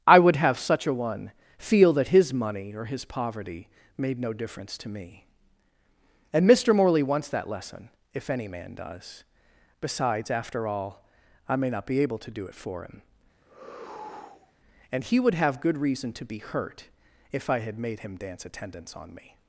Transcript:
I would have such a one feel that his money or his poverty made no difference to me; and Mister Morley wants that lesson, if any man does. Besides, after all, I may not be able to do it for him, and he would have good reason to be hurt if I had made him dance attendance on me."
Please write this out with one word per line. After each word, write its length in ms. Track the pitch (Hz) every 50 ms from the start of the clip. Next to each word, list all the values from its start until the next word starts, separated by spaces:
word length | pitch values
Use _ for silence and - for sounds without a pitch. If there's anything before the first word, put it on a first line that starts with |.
| _
I 100 | - 175
would 180 | 185 175 180 156
have 220 | 143 165 139 127
such 300 | - - - 165 156 -
a 60 | 156 135
one 380 | 120 120 113 104 104 101 104 - _ _ _ _ _
feel 340 | - - 220 208 190 175 147
that 140 | 143 127
his 260 | - 180 190 180 131 127
money 400 | 127 113 107 104 98 98 104 104
or 120 | 107 113
his 200 | 107 135 123 -
poverty 640 | _ - 135 120 117 110 110 98 92 85 82 - _ _ _ _ _ _ -
made 200 | 135 131 131 120
no 140 | 123 117 113
difference 420 | 107 117 107 - 98 98 - - -
to 100 | - 113
me; 360 | 104 104 90 85 90 - _ _ _ _ _ _ _ _ _ _ _ _ _ _ _ _ _ _ _ _ _ _ -
and 140 | 156 180
Mister 260 | 202 254 247 - 247 214
Morley 300 | 202 190 185 165 156 143
wants 240 | 131 143 147 147
that 200 | - - 110 -
lesson, 420 | - 107 92 - - - 90 95 117 _ _ _ _ _
if 160 | 120 - -
any 160 | 135 127 110
man 260 | 98 90 87 90 95 95
does. 500 | 95 92 - 90 90 - - - - - _ _ _ _ _ _ _ _ _ _ _
Besides, 520 | - 147 - - 139 123 107 107 110 -
after 340 | 127 117 113 - - 117 113
all, 380 | 107 104 101 95 101 104 - _ _ _ _ _ _ _ _ _
I 80 | - 131
may 140 | 131 135 127
not 160 | 120 101 -
be 140 | - 131 135
able 180 | 147 127 117
to 140 | 107 - -
do 160 | 113 113 95
it 80 | - -
for 280 | - - 110 92 87
him, 200 | 87 - - - _ _ _ _ _ _ _ _ _ _ - - - - - - - 880 880 880 880 855 855 - - - - - _ _ _ _ _ _ _ _ _ _
and 120 | - 131 131
he 160 | - 233 254
would 160 | 247 247 185
have 260 | 160 170 147 135 127
good 160 | - 165 165
reason 340 | 143 143 143 131 123 - 120 117
to 120 | - 123
be 140 | - 113 104
hurt 460 | - - - 143 98 - - - - - _ _ _ _ _ _ _ _
if 160 | - 135 -
I 120 | - 135 120
had 180 | 110 113 104
made 220 | 110 117 117 110 104
him 180 | - 101 95
dance 260 | 90 98 95 90 87 -
attendance 520 | 90 - - - 95 87 87 82 - -
on 180 | 80 78 87 90
me." 220 | 90 - - _ _ _